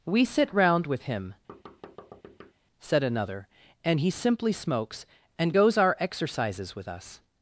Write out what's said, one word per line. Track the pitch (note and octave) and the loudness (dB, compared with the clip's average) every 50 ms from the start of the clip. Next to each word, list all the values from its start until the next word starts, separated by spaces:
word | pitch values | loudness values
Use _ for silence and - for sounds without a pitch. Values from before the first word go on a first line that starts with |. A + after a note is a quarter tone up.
| _ | _
"We | D#3+ F#3 A#3 B3+ | 0 2 2 2
sit | - - - G3 - | 2 2 0 0 2
round | - G3+ F#3+ F3 E3+ E3+ E3+ | 4 4 4 6 4 2 2
with | D3 C#3 A#2 - | -2 -4 -4 -2
him," | - A#2+ G2+ F#2+ F#2 G2 _ _ - - - _ - - _ - - - - - _ - - - - - _ - _ _ _ _ _ _ _ | -4 -4 -4 -4 -8 -12 _ _ -20 -20 -20 _ -20 -20 _ -20 -20 -20 -20 -20 _ -20 -20 -20 -20 -20 _ -20 _ _ _ _ _ _ _
said | - - D#3+ D3 | -4 0 0 0
another, | C#3 B2+ A#2 A2+ G#2 G2 F#2+ G2 F#2+ _ _ _ _ _ _ _ | 2 0 -2 -2 -4 -4 -8 -12 -12 _ _ _ _ _ _ _
"and | - E3 E3 D3+ | -2 0 0 2
he | D3 F#3 | 2 0
simply | - - - A#3+ A#3+ - A#3 A3+ | -2 0 0 0 0 2 0 -2
smokes | G3+ - - E3+ C#3 A2+ A2+ _ - - - _ _ _ _ _ _ - | -2 -2 -2 -2 -2 -2 -2 _ -10 -18 -18 _ _ _ _ _ _ -2
and | E3 E3+ D#3 | -2 2 4
goes | G3 G3+ A3+ A3 | 4 4 4 4
our | A3 F#3+ F#3 - - | 4 2 2 2 0
exercises | F3 F#3+ - - E3 C#3+ - - A#2+ G#2+ F#2+ G2 F#2+ F2+ - | -4 -6 -4 -6 -6 -6 -2 -4 -4 -4 -4 -6 -10 -10 -10
with | G2+ F#2 - | -12 -12 -12
us." | F2 F2+ - - - - _ _ _ _ | -12 -14 -14 -18 -20 -20 _ _ _ _